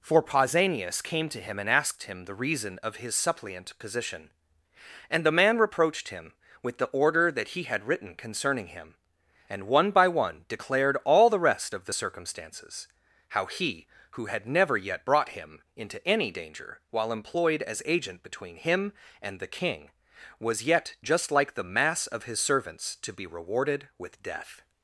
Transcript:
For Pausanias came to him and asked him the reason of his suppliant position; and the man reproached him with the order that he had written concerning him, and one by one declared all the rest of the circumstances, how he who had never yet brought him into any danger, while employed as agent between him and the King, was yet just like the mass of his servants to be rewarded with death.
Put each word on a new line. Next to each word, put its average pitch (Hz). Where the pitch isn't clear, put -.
For 156
Pausanias 135
came 160
to 120
him 101
and 101
asked 143
him 92
the 98
reason 107
of 110
his 120
suppliant 95
position; 95
and 165
the 156
man 202
reproached 170
him 82
with 123
the 123
order 160
that 120
he 175
had 110
written 104
concerning 117
him, 82
and 98
one 151
by 185
one 98
declared 135
all 196
the 214
rest 151
of 92
the 104
circumstances, -
how 95
he 101
who 113
had 104
never 147
yet 95
brought 139
him 78
into 107
any 180
danger, 80
while 113
employed 156
as -
agent 147
between -
him 196
and 98
the 95
King, 87
was 113
yet 160
just 160
like 143
the 104
mass 127
of 113
his 113
servants 110
to -
be 92
rewarded 120
with -
death. -